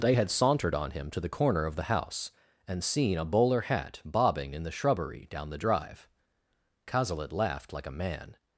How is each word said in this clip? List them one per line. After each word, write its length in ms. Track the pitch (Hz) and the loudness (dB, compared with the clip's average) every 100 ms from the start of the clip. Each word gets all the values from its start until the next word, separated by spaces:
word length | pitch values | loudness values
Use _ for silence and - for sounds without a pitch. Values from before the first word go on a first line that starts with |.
They 140 | 123 | 6
had 180 | 123 98 | 4 4
sauntered 440 | - 127 147 87 | 4 4 4 2
on 160 | 73 73 | 0 -4
him 200 | 76 71 | -6 -6
to 80 | - | -4
the 100 | 82 | -6
corner 360 | - 143 85 | 2 2 4
of 100 | 78 | 0
the 160 | 76 80 | -2 0
house, 400 | 101 - - - _ _ _ - | 0 0 -10 -10 _ _ _ -8
and 160 | 90 | -4
seen 340 | - 147 123 85 | -2 0 2 0
a 60 | |
bowler 380 | 80 104 123 127 | 2 4 4 2
hat 380 | - 123 - - | 0 -4 -4 -14
bobbing 480 | 80 110 120 76 69 | -2 4 4 2 -4
in 100 | 73 | -6
the 80 | 82 | -6
shrubbery 560 | - 143 104 73 - - | -2 0 0 -2 -8 -10
down 200 | 71 73 | -8 -8
the 100 | 76 | -2
drive. 480 | 110 95 78 - - _ _ _ _ _ _ _ - | 0 0 -2 -18 -20 _ _ _ _ _ _ _ -2
Cazalet 460 | 127 127 80 76 | 0 0 -2 -4
laughed 400 | 85 107 71 - | -2 -2 -2 -8
like 140 | 73 73 | -10 -8
a 120 | 73 | -4
man. 400 | 92 71 - - _ | -4 -4 -10 -20 _